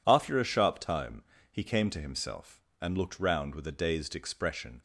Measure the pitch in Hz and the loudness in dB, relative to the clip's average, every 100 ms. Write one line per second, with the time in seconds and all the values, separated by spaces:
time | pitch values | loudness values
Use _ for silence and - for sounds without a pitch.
0 | - 143 - 139 117 117 98 - - 80 | 8 6 6 -2 0 4 4 2 -4 -4
1 | 60 57 _ _ _ - 98 113 104 85 | -4 -12 _ _ _ -8 0 2 2 -2
2 | 71 65 - 50 - - _ _ 87 92 | -8 -8 -8 -8 -14 -20 _ _ -4 -2
3 | 90 - 92 82 71 71 78 76 82 80 | -2 0 2 2 -2 -6 -8 -2 0 0
4 | 73 - - - 85 - - 62 | -4 -8 -10 -4 -4 -4 -12 -14